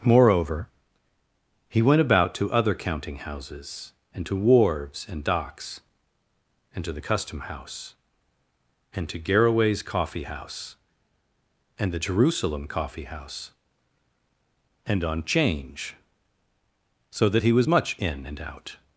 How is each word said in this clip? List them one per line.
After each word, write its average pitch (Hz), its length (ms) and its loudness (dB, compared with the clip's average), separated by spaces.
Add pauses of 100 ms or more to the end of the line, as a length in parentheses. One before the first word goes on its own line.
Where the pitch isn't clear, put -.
Moreover, 101 640 6 (1000)
he 113 140 2
went 147 180 6
about 95 340 4
to 101 160 -2
other 110 220 2
counting 76 440 -6
houses, 71 760 -12 (200)
and 87 120 -8
to 101 100 -4
wharves, 95 720 2
and 78 160 -8
docks, - 580 -4 (960)
and 90 100 -6
to 82 60 -6
the 76 100 -8
Custom 80 400 -4
House, - 520 -14 (1000)
and 90 160 -6
to 85 100 -10
Garraway's 107 640 2
Coffee 82 400 -4
House, - 520 -12 (1000)
and 98 140 -2
the 85 80 -6
Jerusalem 90 680 0
Coffee 76 380 -6
House, 71 460 -14 (1300)
and 101 180 0
on 82 200 -2
'Change; 76 720 -2 (1120)
so 110 200 2
that 107 140 2
he 117 100 4
was 123 160 4
much 165 320 0
in 73 260 -4
and 71 160 -10
out. - 380 -14 (180)